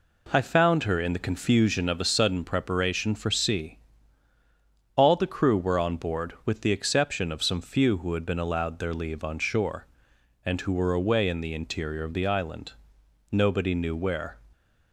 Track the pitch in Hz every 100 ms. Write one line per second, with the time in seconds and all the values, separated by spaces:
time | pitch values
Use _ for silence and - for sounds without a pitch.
0 | _ _ - 139 - - 170 160 107 87
1 | 87 87 - 90 - 120 110 92 90 85
2 | 90 - 107 92 82 92 - 92 92 90
3 | 110 104 110 - - 101 78 - - _
4 | _ _ _ _ _ _ _ _ _ -
5 | 143 175 190 - 147 101 90 90 85 82
6 | 85 80 85 - - 110 110 95 - 139
7 | 143 - 85 78 - 90 - - 131 95
8 | 87 82 82 85 85 82 82 82 85 82
9 | 80 78 78 80 - - 90 82 - _
10 | _ _ _ _ 92 90 - 90 90 90
11 | 95 113 95 85 82 80 80 - 78 78
12 | 80 85 95 101 82 80 87 - - _
13 | _ _ _ 101 104 95 92 87 85 82
14 | 95 82 80 - - _ _ _ _